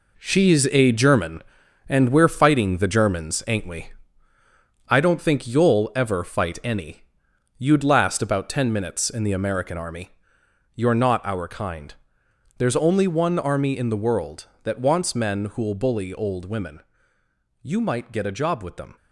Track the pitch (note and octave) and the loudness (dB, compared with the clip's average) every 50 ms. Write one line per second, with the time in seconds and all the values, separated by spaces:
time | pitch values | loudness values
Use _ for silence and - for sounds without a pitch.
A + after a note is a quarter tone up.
0 | _ _ _ _ - - - F#3+ G3 F#3 E3 C#3+ B2+ B2+ - C#3 C3 B2+ A#2 A2 | _ _ _ _ -10 -2 2 4 4 6 4 4 2 2 4 4 4 4 4 4
1 | B2 C#3+ C#3+ A2+ F2 D#2+ E2 D#2 - - _ _ _ _ _ _ _ - C#3 C3+ | 4 4 4 4 2 -4 -10 -14 -18 -20 _ _ _ _ _ _ _ -2 2 2
2 | C3+ A#2+ C3 D#3 E3 D#3 - - D3+ D3+ D3+ B2+ G#2 F#2+ F#2 F2 G2+ F#2 F#2 A2+ | 2 4 6 6 6 4 4 4 4 4 6 4 2 0 0 0 0 2 4 4
3 | A2 G#2 F#2 E2+ D#2+ D#2+ - - - - A2+ G#2+ - F2+ E2+ D#2+ - - - - | 4 4 2 -2 -6 -6 -8 -6 -4 -4 -4 -4 -4 -8 -12 -12 -14 -14 -20 -20
4 | - _ _ _ _ _ _ _ _ _ _ _ _ _ _ _ _ - B2 C3+ | -20 _ _ _ _ _ _ _ _ _ _ _ _ _ _ _ _ 0 0 2
5 | D#3 F3+ E3+ - - E3 D3+ B2+ - A#2+ A2+ D3 F3 E3+ A2+ G#2 G#2+ - - C3 | 2 2 0 2 0 0 0 0 -2 -2 2 4 4 6 4 2 0 -2 -2 -4
6 | B2+ A2+ G2+ F2 F2 - - - F#2 E2+ E2+ - - A#2+ A2+ G2+ D#2+ D2 D#2 _ | -2 -2 -2 -4 -4 -4 -2 -2 -2 -2 -4 -6 -6 -4 -4 -4 -6 -10 -18 _
7 | _ _ _ _ _ _ _ _ _ _ _ _ B2+ C#3 D3+ C#3+ C#3 C#3+ C#3+ B2 | _ _ _ _ _ _ _ _ _ _ _ _ 2 2 2 4 4 4 4 4
8 | G2+ F#2+ - - A#2 G#2 A2 G2 F#2+ - - D3 C3+ A#2+ A2 G#2 F#2 E2 - - | 4 2 0 -4 -2 -2 -2 -2 -2 -4 -2 -2 0 0 0 -2 -4 -6 -6 -6
9 | - - - A#2 G#2+ G#2 G2 F#2 G2 G2+ G2 F#2 F2+ - F2+ E2+ E2 E2+ E2 E2+ | -6 -6 -4 -4 -2 -2 -2 -2 -2 -2 -2 -4 -6 -6 -10 -10 -10 -10 -12 -14
10 | F#2 _ _ _ _ _ _ _ _ _ _ _ _ _ _ - A2+ A#2+ A#2 A2+ | -16 _ _ _ _ _ _ _ _ _ _ _ _ _ _ 0 0 2 2 4
11 | B2+ B2+ A#2 G#2+ - G2+ G2 F2+ E2+ E2+ - - G#2+ F#2+ E2 D#2+ C#2+ D2+ - _ | 4 2 2 0 -2 -6 -6 -6 -6 -8 -8 -8 -8 -8 -8 -10 -14 -18 -20 _
12 | _ _ _ _ _ _ _ _ _ _ _ _ B2 B2 A#2+ D3 D3+ E3 F#3 G3 | _ _ _ _ _ _ _ _ _ _ _ _ -2 0 0 2 2 2 4 4
13 | G3 F#3+ D#3+ D#3+ E3+ E3+ F3 F3 - C#3+ C#3+ C#3 C#3 C#3 C3+ A#2+ B2 A#2 A2 G2+ | 2 2 2 0 0 0 0 -2 -2 0 0 0 0 -2 -2 -2 -2 -2 -2 -2
14 | G#2 A#2 A#2 G2 D#2+ D2 D2+ - - _ _ _ _ A2+ A2 - B2 C3+ D#3+ F3+ | 0 0 0 0 -2 -6 -12 -18 -20 _ _ _ _ -8 -6 -2 0 0 0 0
15 | F3+ - - B2 A2+ G#2 G2+ G2+ G#2 G#2 - - A2+ G#2+ G2+ G2 C3 C3 A#2+ G#2+ | -2 -4 -4 -2 -2 -2 -2 -4 -4 -6 -6 -6 -4 -4 -4 -2 -2 -2 -2 -2
16 | F#2+ F#2 F#2 - G#2+ G2+ F#2+ F2+ F2 F#2+ G#2+ - F2+ D#2+ D2 D#2 _ _ _ _ | -6 -8 -8 -6 -6 -4 -4 -6 -8 -8 -8 -8 -8 -8 -12 -18 _ _ _ _
17 | _ _ _ _ _ _ _ _ _ _ _ _ _ A#2+ E3+ A3+ A#3 F#3 B2 A#2+ | _ _ _ _ _ _ _ _ _ _ _ _ _ -6 -4 -2 -2 -2 -4 -4
18 | B2+ - A2 G#2+ G2 G2+ G2 - C#3+ E3 F3 A2+ F#2+ E2+ - - D2 A1+ - _ | -6 -6 -6 -4 -4 -4 -4 -4 -4 -4 -4 -4 -8 -14 -12 -14 -18 -18 -20 _
19 | _ _ | _ _